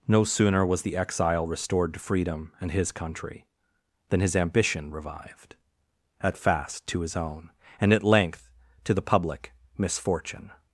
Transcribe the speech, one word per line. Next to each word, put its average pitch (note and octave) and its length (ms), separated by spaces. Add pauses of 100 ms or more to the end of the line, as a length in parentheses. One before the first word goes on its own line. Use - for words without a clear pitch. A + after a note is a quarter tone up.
No A2 160
sooner G2 420
was F2+ 160
the F2+ 160
exile E2+ 500
restored E2 460
to E2+ 60
freedom E2+ 600
and F2 120
his F2+ 200
country, - 540 (640)
than F#2+ 100
his F#2 160
ambition E2 560
revived, - 640 (640)
at F#2+ 180
fast - 500
to F2 140
his E2 140
own, E2 360 (280)
and G2+ 140
at G2+ 100
length G#2 460 (340)
to A2 100
the F#2 80
public, E2+ 500 (260)
misfortune. F#2+ 760 (220)